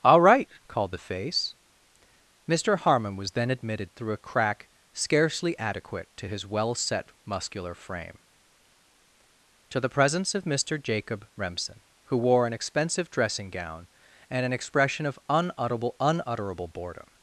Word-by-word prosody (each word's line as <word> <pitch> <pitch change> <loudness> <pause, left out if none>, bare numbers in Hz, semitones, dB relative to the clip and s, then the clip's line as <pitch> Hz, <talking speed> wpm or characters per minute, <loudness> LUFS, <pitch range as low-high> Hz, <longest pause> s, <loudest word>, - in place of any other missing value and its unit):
"All 165 - +11
right," 215 +9 +9 0.2
called - - -2
the - - -6
face. - - -2 0.9
Mister 165 +5 +3
Harmon 110 - +3
was 95 0 -5
then 120 +5 0
admitted 110 -7 -5
through 110 -3 -4
a 105 - -11
crack - - 0 0.2
scarcely 160 +2 +2
adequate 100 -3 -6
to - - -9
his 100 -1 -7
well 110 +3 0
set, 120 - -1 0.2
muscular 90 -1 -6
frame, - - -11 1.5
to - - -1
the 130 0 0
presence 145 +9 +3
of 200 -2 -3
Mister 155 0 +1
Jacob 110 -5 -4
Remsen, 90 -3 -5 0.2
who 130 - 0
wore 125 0 +5
an 115 - -4
expensive 165 - -1
dressing 105 -2 0
gown 85 -2 -9 0.4
and 125 0 0
an 125 - -1
expression 140 +3 +2
of 140 -3 -3
unutterable 120 -7 0
unutterable 115 - -1
boredom. 85 +1 -12
120 Hz, 145 wpm, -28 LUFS, 105-150 Hz, 1.5 s, All